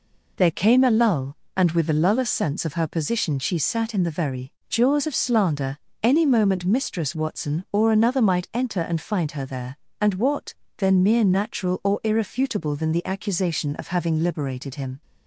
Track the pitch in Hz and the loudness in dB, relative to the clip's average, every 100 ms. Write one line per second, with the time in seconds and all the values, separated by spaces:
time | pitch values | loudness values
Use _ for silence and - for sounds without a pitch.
0 | _ _ _ - 175 - 208 254 262 220 | _ _ _ 0 0 4 4 4 4 4
1 | 233 147 131 - - - 180 170 160 151 | 2 2 -4 -10 -8 0 2 2 2 2
2 | 170 226 247 - 170 151 156 170 160 170 | 2 2 -2 -2 -2 -2 -4 -2 -2 -2
3 | 151 233 - 139 - 170 - 226 226 202 | -2 -4 -2 -4 -2 -2 -2 -2 -2 0
4 | 170 151 147 127 131 _ _ - 254 294 | -2 -2 -2 -4 -8 _ _ 0 2 2
5 | 294 - - 233 185 143 135 143 - - | -2 -4 0 2 2 0 -4 -6 -14 -2
6 | 233 294 311 240 202 185 175 247 - - | 2 2 4 4 2 0 0 0 -2 -6
7 | 151 156 156 - 143 156 - 208 226 214 | -4 -4 -6 -4 -4 -4 -2 0 2 4
8 | 226 262 214 180 175 247 254 185 - 165 | 2 2 2 2 -2 -4 -2 -2 -2 -4
9 | - 196 156 143 135 131 123 139 - _ | -2 -2 -2 -4 -6 -6 -6 -10 -18 _
10 | 214 185 254 294 - - - - 190 190 | 0 2 0 -2 -8 -20 -20 -2 2 4
11 | 185 233 202 185 214 - 180 180 202 202 | 4 4 2 2 -2 -4 -4 -2 -2 0
12 | 220 220 214 - 269 190 151 147 160 165 | 0 0 -2 -4 -2 -2 -2 -2 0 0
13 | 185 190 - 175 180 156 143 - - 180 | -2 -4 -4 -2 -2 -2 -4 -4 -4 -2
14 | 165 156 170 160 139 127 135 135 135 131 | 0 0 0 -2 -4 -4 -8 -6 -6 -8
15 | _ _ | _ _